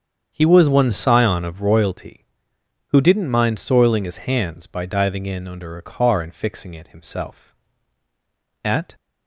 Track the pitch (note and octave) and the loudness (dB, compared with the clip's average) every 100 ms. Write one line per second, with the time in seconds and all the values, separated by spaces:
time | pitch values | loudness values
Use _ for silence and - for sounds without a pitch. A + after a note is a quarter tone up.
0 | _ _ _ - D#3+ F3+ D3+ C#3 C3 G#2+ | _ _ _ 0 4 6 6 4 2 0
1 | - A#2+ A#2 F2+ E2+ F2+ G2+ A2 G#2 F2+ | 2 4 4 0 -4 -4 0 2 0 -4
2 | - - _ _ _ _ _ _ _ C#3 | -16 -20 _ _ _ _ _ _ _ 2
3 | C3+ G3+ D#3+ A#2+ A#2 A2 - B2+ A#2+ A2 | 4 0 0 0 0 -2 0 2 4 2
4 | F#2 - - C3 F2+ E2+ - F#2 F#2 G2+ | -4 -8 -6 -4 -4 -8 -12 -10 -6 -2
5 | G2 F#2+ G2 F#2+ F2+ F2+ E2+ E2+ - - | -2 -4 -8 -8 -10 -12 -12 -14 -16 -2
6 | B2 F#2+ E2 - A2 - F#2 E2 D#2 F2 | 0 0 -4 -6 -8 -8 -16 -16 -16 -20
7 | - F#2+ D#2+ _ _ _ _ _ _ _ | -12 -10 -10 _ _ _ _ _ _ _
8 | _ _ _ _ _ _ G#2+ A#2+ F3 - | _ _ _ _ _ _ -4 -4 -6 -20
9 | _ _ | _ _